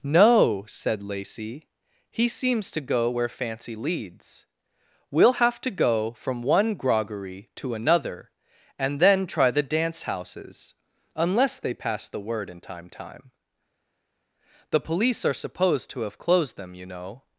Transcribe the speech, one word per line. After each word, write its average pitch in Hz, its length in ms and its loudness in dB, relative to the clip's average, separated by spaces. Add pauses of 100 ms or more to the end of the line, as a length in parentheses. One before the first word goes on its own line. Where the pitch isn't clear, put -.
"No," 151 640 6
said 110 360 -2
Lacey. 104 640 -6 (420)
"He 233 180 0
seems 240 440 0
to 160 100 -4
go 123 300 0
where 120 180 0
fancy 113 480 -6
leads. 113 720 -6 (640)
We'll 196 240 6
have 240 280 0
to 254 80 -2
go 120 440 0
from 123 280 -6
one 190 340 2
groggery 104 800 -2
to 123 180 -6
another, 117 580 0 (460)
and 143 240 -2
then 190 240 6
try 135 260 2
the 143 100 2
dance 160 420 -2
houses, - 720 -8 (420)
unless 190 420 2
they 127 160 -4
pass 110 340 -4
the 107 120 -6
word 104 300 -4
in 87 120 -14
time 87 260 -12
time. - 440 -14 (1400)
The 151 100 2
police 190 460 0
are 139 80 2
supposed 156 560 -2
to 127 120 -6
have 104 160 -6
closed 175 400 0
them, 90 200 -12
you 92 100 -12
know." 92 380 -10 (140)